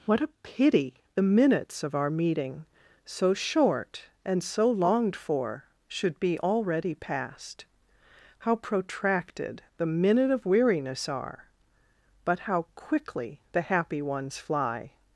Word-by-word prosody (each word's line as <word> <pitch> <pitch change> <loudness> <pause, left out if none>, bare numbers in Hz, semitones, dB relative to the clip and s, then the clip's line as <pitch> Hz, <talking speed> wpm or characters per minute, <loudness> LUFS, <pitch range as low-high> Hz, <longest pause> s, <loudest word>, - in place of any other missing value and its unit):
"What 215 +1 +5
a 310 - -1
pity 190 - +3 0.2
the 190 - +1
minutes 215 - +4
of 150 -2 -4
our 145 0 +1
meeting, 155 -2 -2 0.4
so 185 0 +1
short 290 +8 +1 0.2
and 185 -3 0
so 215 +5 +2
longed 215 -1 +3
for, 130 -4 -4 0.2
should 180 -8 -3
be 175 -4 0
already 175 -4 0
past! - - -7 0.7
How 230 0 +2
protracted 195 -4 -2 0.2
the 170 - -1
minute 200 +11 +4
of 260 -5 0
weariness 180 - +3
are, - - -7 0.8
but 175 +1 +1
how 175 -3 -1
quickly 285 - -5
the 175 - +2
happy 170 -4 0
ones 140 -1 -5
fly 130 -6 -3
180 Hz, 125 wpm, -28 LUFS, 150-215 Hz, 0.8 s, What